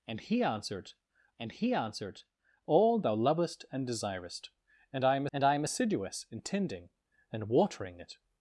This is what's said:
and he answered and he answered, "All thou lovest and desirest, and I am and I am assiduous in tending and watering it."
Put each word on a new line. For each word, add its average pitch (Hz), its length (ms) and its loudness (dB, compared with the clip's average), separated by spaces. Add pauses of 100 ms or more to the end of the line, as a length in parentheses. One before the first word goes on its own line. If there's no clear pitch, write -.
and 113 140 -8
he 240 200 0
answered 107 520 -2 (460)
and 113 140 -8
he 247 200 0
answered, 110 500 -4 (420)
"All 220 320 6
thou 117 160 2
lovest 151 580 2
and 135 140 -4
desirest, 101 640 -6 (420)
and 131 120 -2
I 135 120 4
am 139 160 -2
and 139 120 0
I 139 120 6
am 147 120 0
assiduous 143 640 -2
in 113 100 -10
tending 98 500 -4 (420)
and 107 160 -6
watering 110 500 2
it." - 200 -16 (220)